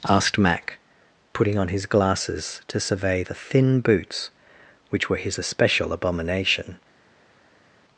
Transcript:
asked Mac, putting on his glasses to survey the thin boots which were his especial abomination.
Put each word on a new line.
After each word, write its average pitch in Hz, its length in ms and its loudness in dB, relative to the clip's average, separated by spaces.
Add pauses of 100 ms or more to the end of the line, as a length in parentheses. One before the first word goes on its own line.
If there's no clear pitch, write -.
asked 98 300 2
Mac, 87 400 0 (520)
putting 104 280 0
on 95 80 0
his 95 180 -4
glasses - 800 0
to - 120 -4
survey 95 440 -2
the - 140 -8
thin 131 460 2
boots - 500 0 (580)
which - 200 -2
were 92 80 0
his - 200 -6
especial 85 560 0
abomination. 90 840 -2 (1200)